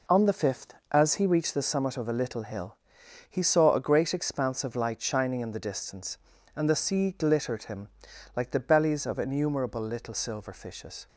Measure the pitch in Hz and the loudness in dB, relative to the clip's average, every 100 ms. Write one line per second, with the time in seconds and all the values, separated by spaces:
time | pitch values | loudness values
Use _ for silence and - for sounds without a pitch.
0 | - 185 208 190 139 127 - - _ 147 | 4 4 4 4 0 0 -10 -20 _ 4
1 | 151 - 196 170 165 147 131 147 135 123 | 4 4 2 2 2 -4 -2 -2 -2 -4
2 | 113 117 123 120 107 110 92 - _ _ | -4 -2 -2 -4 -6 -6 -8 -12 _ _
3 | - - _ - 175 175 160 127 135 147 | -20 -20 _ -4 2 6 6 4 4 4
4 | 165 175 - - 131 127 127 120 117 113 | 4 -4 -6 -2 -2 -2 -4 -2 -2 -4
5 | - 135 131 127 113 107 104 92 - 95 | -2 0 0 -2 -4 -4 -6 -6 -10 -10
6 | - - _ _ _ - 151 156 - 196 | -12 -12 _ _ _ -4 0 0 0 0
7 | 190 - 156 151 - 113 - 98 101 _ | 0 0 2 2 0 -8 -6 -10 -10 _
8 | - - - - 120 135 - 156 156 151 | -20 -20 -8 -6 -2 -4 4 4 4 0
9 | 131 107 123 139 147 139 123 120 110 117 | -2 -4 -2 0 0 0 -2 -4 -4 -6
10 | - 107 - 107 98 92 95 - 78 - | -6 -6 -6 -6 -10 -12 -14 -12 -14 -16
11 | - | -16